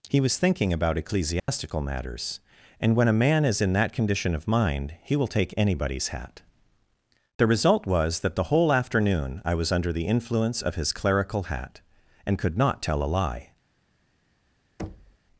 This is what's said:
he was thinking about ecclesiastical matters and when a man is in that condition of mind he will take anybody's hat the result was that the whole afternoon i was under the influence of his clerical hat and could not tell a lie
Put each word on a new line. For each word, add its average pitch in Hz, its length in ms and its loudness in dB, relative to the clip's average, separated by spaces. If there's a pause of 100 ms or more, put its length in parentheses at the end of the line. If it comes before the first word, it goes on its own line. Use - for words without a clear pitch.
he 143 100 2
was 131 180 0
thinking 143 360 2
about 80 240 0
ecclesiastical 82 840 -4
matters 64 580 -8 (400)
and 110 160 2
when 120 120 4
a 113 60 4
man 147 320 4
is 113 160 0
in 95 120 2
that 101 200 0
condition 101 420 0
of 78 120 -6
mind 80 460 0 (100)
he - 120 -2
will 139 120 0
take - 280 -2
anybody's 76 540 0
hat 64 320 -12 (960)
the 117 100 6
result 160 380 4
was 82 340 0
that - 160 -2
the - 140 -2
whole 156 240 4
afternoon 101 720 0
i 85 100 0
was 82 160 -2
under 87 220 0
the 82 140 -2
influence 117 540 0
of - 140 -4
his 78 180 -4
clerical 98 500 0
hat 65 380 -8 (440)
and 98 140 0
could 80 180 0
not 127 260 0
tell 73 200 -2
a 71 60 -2
lie 78 420 -4 (1900)